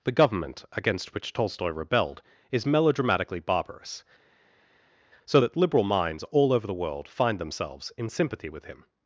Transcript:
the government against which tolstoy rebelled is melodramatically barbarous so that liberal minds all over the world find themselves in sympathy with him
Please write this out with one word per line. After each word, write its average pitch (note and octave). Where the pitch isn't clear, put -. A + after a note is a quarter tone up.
the B2+
government G#2+
against -
which -
tolstoy F#2+
rebelled D#2+
is A#2
melodramatically C3+
barbarous -
so C#3+
that B2
liberal D#3
minds E2+
all C#3+
over G#2+
the G2
world D2+
find A2+
themselves D2+
in A2+
sympathy C#3
with D2+
him C#2